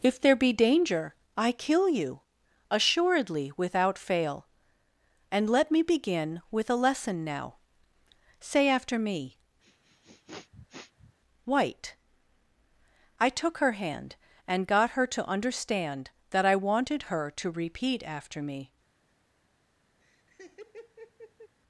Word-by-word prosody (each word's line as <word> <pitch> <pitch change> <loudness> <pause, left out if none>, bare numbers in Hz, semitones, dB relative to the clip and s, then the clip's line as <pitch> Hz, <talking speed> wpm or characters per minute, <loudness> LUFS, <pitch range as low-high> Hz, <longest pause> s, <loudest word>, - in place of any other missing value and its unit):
If 255 0 +3
there 275 -1 +7
be 255 0 +4
danger, 235 - +3 0.2
I 225 +3 +3
kill 310 +10 +2
you: 345 - -2 0.5
assuredly 270 - +3
without 185 +1 0
fail. 165 -6 -3 0.8
And 205 +2 +1
let 270 +7 +3
me 320 +1 +4
begin 175 - -2
with 220 +2 -2
a - - +3
lesson 245 -8 0
now: 150 -2 -8 0.8
say 280 -1 +3
after 260 -2 +1
me: 180 - -5 2.1
'White.'" 280 - -1 1.2
I 230 +3 +4
took 330 +5 -3
her 270 -3 +4
hand, 160 - -8 0.3
and 185 0 -2
got 210 +3 +4
her 255 -1 +1
to - - -4
understand 190 - -3 0.2
that 190 0 +2
I 195 0 +6
wanted 235 +9 -1
her 155 -5 -4
to 180 +5 -5
repeat 170 +10 -4
after 150 0 -10
me. 135 -2 -10
215 Hz, 110 wpm, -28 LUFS, 170-260 Hz, 2.1 s, there